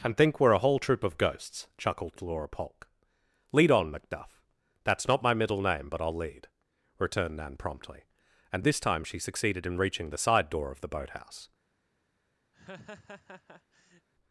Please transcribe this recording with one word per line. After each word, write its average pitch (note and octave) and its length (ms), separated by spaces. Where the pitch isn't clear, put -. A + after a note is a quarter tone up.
"And A2+ 140
think D3+ 220
we're B2 140
a F#2+ 60
whole C3+ 200
troop - 240
of G2 160
ghosts," - 480
chuckled - 420
Laura D#2+ 300
Polk. - 400
"Lead D#3 180
on, F#2 200
Macduff!" - 520
"That's - 240
not C3 140
my A#2+ 100
middle A2 300
name, D#2 260
but D#2+ 140
I'll E2 120
lead," E2 340
returned F2 400
Nan D2 180
promptly, D2 480
and F#2 100
this D3 160
time E2 260
she - 140
succeeded F#2 460
in F2+ 140
reaching F#2 320
the D2 80
side G#2 320
door D2 200
of C2+ 120
the - 60
boathouse. - 600